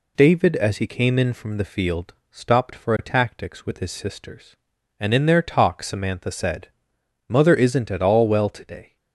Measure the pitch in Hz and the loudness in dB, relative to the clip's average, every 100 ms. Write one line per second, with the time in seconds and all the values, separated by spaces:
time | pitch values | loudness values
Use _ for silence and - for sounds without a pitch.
0 | _ - 143 175 185 160 107 101 110 - | _ 4 4 6 0 0 -2 -2 -6 -2
1 | 123 127 127 117 107 104 98 - 90 85 | 0 2 -2 -4 -8 -6 -6 -4 -2 -4
2 | 87 _ _ - - 120 - - - 110 | -8 _ _ -20 0 0 0 -10 -4 -4
3 | - 131 120 - 92 - - - 92 - | -2 -2 -2 -4 -14 -10 -12 -8 -10 -8
4 | 101 - - - - _ _ _ _ _ | -10 -12 -20 -20 -20 _ _ _ _ _
5 | 104 123 151 170 165 - 98 - - 101 | -2 0 2 2 2 2 2 0 -10 -6
6 | 95 92 101 - 92 - - _ _ _ | -6 -6 -8 -6 -6 -6 -12 _ _ _
7 | _ _ _ 117 156 165 123 135 113 92 | _ _ _ 2 4 4 2 0 -4 0
8 | 92 110 113 107 104 - - 85 - _ | 2 4 4 2 0 -6 -18 -18 -18 _
9 | _ | _